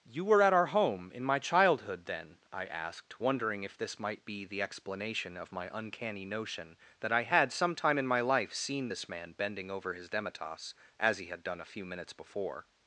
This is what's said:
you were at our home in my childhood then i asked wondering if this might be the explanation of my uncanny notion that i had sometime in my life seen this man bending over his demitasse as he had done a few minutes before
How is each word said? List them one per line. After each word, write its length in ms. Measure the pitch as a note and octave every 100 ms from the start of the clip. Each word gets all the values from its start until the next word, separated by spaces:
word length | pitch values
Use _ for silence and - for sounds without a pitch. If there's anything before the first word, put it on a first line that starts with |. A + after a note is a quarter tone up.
you 200 | - B2
were 160 | F#3+ G#3
at 120 | G3
our 120 | F#3
home 460 | D#3+ F#3+ F3 F#2+ F2+
in 120 | -
my 140 | C3 C#3
childhood 680 | - F3 F#3+ C#3 G#2 F2+
then 320 | F2 E2 D#2+ E2+ _
i 140 | F#2+
asked 540 | F#2 E2 E2 - _ -
wondering 420 | A#2+ C3+ A2 G#2
if 160 | G2 -
this 220 | A2 -
might 260 | G#2+ G#2+
be 200 | - G#2
the 140 | F#2+ G2
explanation 800 | G2 - - F#2+ A2 A2 F2+ F2
of 140 | E2+
my 180 | F#2 F2+
uncanny 540 | A2 A2 - A#2 G2+
notion 500 | F#2+ G#2+ A2 - E2 E2 - _
that 100 | A2
i 100 | A#2
had 320 | A#2 E3+ C3+
sometime 460 | - F3 E3+ D#3 C#3+
in 80 | C3
my 140 | B2
life 300 | A#2+ C3 G2
seen 380 | - - C#3 B2
this 220 | F#2 -
man 240 | F2 E2+
bending 400 | E2+ G2+ G2+ F#2
over 220 | G2 F#2
his 160 | F2 F2
demitasse 640 | G#2+ G2 - D#2 D#2+ - - - _
as 180 | A2 G2
he 80 | E2+
had 160 | F2
done 180 | F#2 F2
a 120 | E2
few 120 | G#2+
minutes 280 | F#2 F2+ E2
before 540 | - - G#2 F#2 C2+ - _